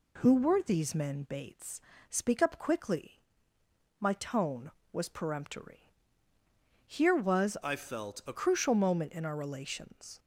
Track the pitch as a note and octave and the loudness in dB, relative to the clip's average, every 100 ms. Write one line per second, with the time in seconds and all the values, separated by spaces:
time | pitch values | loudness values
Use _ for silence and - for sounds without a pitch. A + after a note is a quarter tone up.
0 | _ - A#3+ C4 C#4 G4 F4+ E3+ D3+ D#3+ | _ 4 6 6 4 2 2 0 0 -2
1 | C#3+ C#3 C#3 C#3 C3+ _ - - - - | -4 -6 -8 -10 -10 _ -16 -16 -18 -20
2 | - - - A#3+ E4 - - B3 - F3 | -8 -2 0 4 2 2 0 0 0 -4
3 | - _ _ _ _ _ _ _ _ _ | -4 _ _ _ _ _ _ _ _ _
4 | G3+ G3+ - A#3+ D#3+ B2 C#3 _ _ - | -2 -2 -2 0 0 -4 -12 _ _ -8
5 | E3+ - D#3+ D3 C#3+ - - - _ _ | -8 -6 -4 -4 -8 -14 -14 -20 _ _
6 | _ _ _ _ _ _ _ _ _ - | _ _ _ _ _ _ _ _ _ 2
7 | E4 F4+ F#3+ F#3 G#3 - C#3+ C#3+ - A#2 | 4 4 4 2 2 0 -4 -4 -4 -6
8 | G#2 - - - F4+ F#4 - A3+ F#3+ F3 | -6 -10 -12 -2 0 2 2 4 4 2
9 | D3+ E3+ D#3+ D3+ C#3+ C#3 C#3 - - - | -2 -6 -6 -6 -6 -8 -8 -10 -12 -18
10 | - - | -20 -18